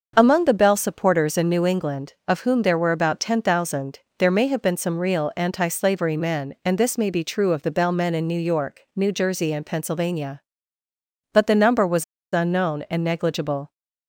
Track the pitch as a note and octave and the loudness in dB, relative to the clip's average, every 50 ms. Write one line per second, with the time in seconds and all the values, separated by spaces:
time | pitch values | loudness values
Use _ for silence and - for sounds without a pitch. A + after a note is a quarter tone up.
0 | _ _ _ A3+ A#3 B3 C#4+ E4+ F4 D4+ A3+ F#3 G#3 G3+ G3+ G3+ - G3+ - - | _ _ _ 4 6 6 4 4 4 2 2 4 4 4 4 2 -2 -6 -6 0
1 | - F#3+ F3+ E3 D3+ D3+ - F3+ E3 E3+ E3+ F3 E3+ F3+ F#3 F#3 E3+ D3 C#3 C3+ | 0 2 2 2 0 0 0 0 0 0 0 2 0 0 0 0 -2 -4 -6 -6
2 | C#3 - _ _ _ - F#3 - - B3 B3+ B3 G#3 F#3+ E3+ E3 E3+ E3+ E3 D#3+ | -10 -12 _ _ _ -4 -4 -2 0 0 0 2 2 2 2 2 2 0 0 2
3 | E3+ D#3 D3+ - - - A#3 A3+ A3 G3 F3 F3 F3 - - C#3 C3+ C#3 - - | 0 0 0 -2 -2 -2 -2 0 2 0 0 0 -2 -2 -4 -6 -6 -6 -12 -16
4 | _ _ _ _ F#3 F3+ F#3 G3+ B3 C4+ C#4 B3 - F#3+ F3+ - - F3+ E3 E3+ | _ _ _ _ 0 2 2 2 0 0 -2 -2 -2 -2 -2 -2 -4 -4 -2 -2
5 | F3+ F#3+ F#3 D#3+ D3+ D3 - - F3 F3 - - F3+ E3+ - - - G3 G3 F3+ | -2 -2 0 0 -2 -4 -4 -4 -4 -4 -2 -2 -4 -4 -2 0 0 0 0 0
6 | F3 D#3+ D#3 D3+ E3 E3 E3 D3 C#3 C3+ - _ _ F#3 F#3 F3+ A3+ B3 - A#3+ | -2 -2 -2 -2 -2 -2 -2 -4 -6 -8 -12 _ _ -2 2 2 0 0 0 -2
7 | G#3+ G3+ F3 F3 D#3+ - - G#3+ G3+ F#3 E3 D3 - E3 D3+ F3+ F3 F3 F3+ F3 | -2 0 -2 -2 -4 -4 -2 0 0 0 0 0 -2 -2 0 0 0 2 0 0
8 | F3 F3 E3+ D#3+ E3 E3 E3+ F3 E3 E3+ E3+ D#3 C#3 C#3 _ _ _ _ _ F#3+ | 0 0 -2 -2 -2 -2 -2 -2 -2 0 0 -2 -2 -4 _ _ _ _ _ -2
9 | G3 G#3 F#3 - F#3 F#3 F#3 - F3 D#3 D3+ D3 D3+ - - D#3+ - - E3 D3+ | -2 -2 0 0 -2 -2 0 -2 -2 -2 -2 -4 -4 -4 -6 -6 -4 -4 -4 -4
10 | E3+ F3 F3+ D#3+ C#3+ C#3 C#3 C#3+ _ _ _ _ _ _ _ _ _ _ _ _ | -2 -4 -4 -4 -6 -8 -10 -14 _ _ _ _ _ _ _ _ _ _ _ _
11 | _ _ _ _ _ _ _ G#3+ G#3+ - G#3+ G#3 G#3 A3+ B3 A3+ G3+ F3 F3 E3+ | _ _ _ _ _ _ _ 2 4 4 4 4 4 4 4 2 2 2 2 0
12 | D#3+ _ _ _ _ _ - E3+ E3+ F3 F3+ F#3 F#3 E3 D3+ D3 - _ E3+ E3+ | -2 _ _ _ _ _ -2 0 0 0 0 0 0 0 -2 -4 -6 _ -4 -2
13 | E3 E3 E3+ E3 - E3 D#3+ - D3 D3+ C#3+ C#3 C#3+ - _ _ _ _ _ _ | -2 -2 -2 0 -2 -2 -2 -2 -4 -4 -4 -4 -6 -10 _ _ _ _ _ _
14 | _ | _